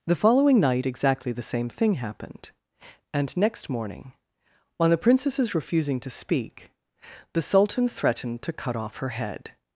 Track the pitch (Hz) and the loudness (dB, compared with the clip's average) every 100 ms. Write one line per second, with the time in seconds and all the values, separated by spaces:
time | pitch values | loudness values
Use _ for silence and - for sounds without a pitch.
0 | - 170 214 254 285 254 143 127 131 123 | 0 2 4 6 6 6 4 2 -2 0
1 | 139 131 127 120 - 120 120 - 220 156 | 0 0 -2 -6 -4 -4 -4 -2 0 0
2 | 117 - - - - _ _ _ - - | -4 -8 -12 -12 -14 _ _ _ -20 -20
3 | _ 143 139 - 214 - - 120 107 67 | _ -2 -2 0 0 -2 -6 -4 -4 -8
4 | 131 _ _ _ _ _ _ _ 165 165 | -16 _ _ _ _ _ _ _ 2 4
5 | 226 254 285 269 233 165 - 165 143 127 | 4 4 2 -2 -2 -2 0 -2 0 -4
6 | 123 - - 151 110 - - _ _ _ | -4 -10 -4 -4 -4 -14 -20 _ _ _
7 | - - - 170 - 196 202 - 247 - | -20 -20 -6 -4 2 4 4 2 -2 0
8 | 139 - 120 117 - - - 113 107 - | -2 0 -6 -6 -8 -6 -4 -4 -6 -6
9 | 131 117 110 87 - _ _ | -6 -4 -6 -8 -14 _ _